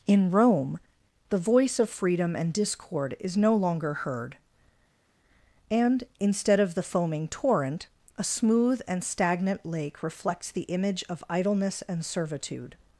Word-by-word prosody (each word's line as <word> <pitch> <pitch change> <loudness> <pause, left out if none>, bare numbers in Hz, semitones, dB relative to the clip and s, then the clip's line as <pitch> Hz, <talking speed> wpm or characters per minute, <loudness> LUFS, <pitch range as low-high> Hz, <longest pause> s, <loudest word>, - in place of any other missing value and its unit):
In 200 -3 +6
Rome 200 - +4 0.5
the 205 - +2
voice 250 +7 +3
of 230 -3 +4
freedom 180 -6 0
and 165 0 -2
discord 165 - -2
is 185 0 -5
no 215 +2 +5
longer 165 -7 0
heard; 125 -4 -6 1.3
and, 240 +3 +3 0.2
instead 200 0 +3
of 195 -5 +2
the 185 - -1
foaming 165 -4 -2
torrent, 165 - -1 0.3
a 210 - -3
smooth 235 +4 +3
and 180 0 -3
stagnant 190 +1 0
lake 160 -3 -7
reflects 170 +2 -5
the 180 - -6
image 185 +2 -2
of 175 -4 -8
idleness 195 +2 0
and 170 -4 -4
servitude. 155 - -6
185 Hz, 140 wpm, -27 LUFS, 165-210 Hz, 1.3 s, In